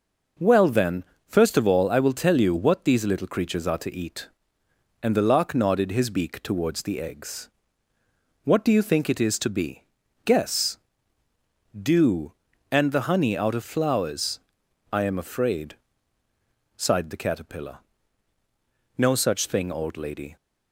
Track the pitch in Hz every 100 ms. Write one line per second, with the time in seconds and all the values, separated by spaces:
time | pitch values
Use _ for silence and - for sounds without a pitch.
0 | _ _ _ _ 175 233 180 113 90 90
1 | - _ _ - 226 - 107 92 95 123
2 | 135 131 175 160 98 85 117 185 - 123
3 | 107 92 92 - 87 87 85 82 - 90
4 | 85 - - _ _ _ _ _ _ _
5 | 117 107 107 139 170 135 98 95 95 107
6 | 123 98 85 - - 92 82 78 - 80
7 | 80 73 - - - _ _ _ _ _
8 | _ _ _ _ - 208 226 214 208 156
9 | 151 127 110 - 117 98 76 64 _ _
10 | _ _ - 233 - - - - _ _
11 | _ _ _ _ _ _ _ 107 101 170
12 | 143 87 76 _ _ _ _ 139 147 139
13 | 127 185 131 90 107 117 - - 156 123
14 | 82 71 - - _ _ _ _ _ 104
15 | 101 95 85 - 123 87 76 - _ _
16 | _ _ _ _ _ _ _ _ - 92
17 | 80 - 98 82 80 85 69 67 _ _
18 | _ _ _ _ _ _ _ _ _ -
19 | 127 131 - 101 - 104 90 78 80 78
20 | 76 73 71 80 _ _ _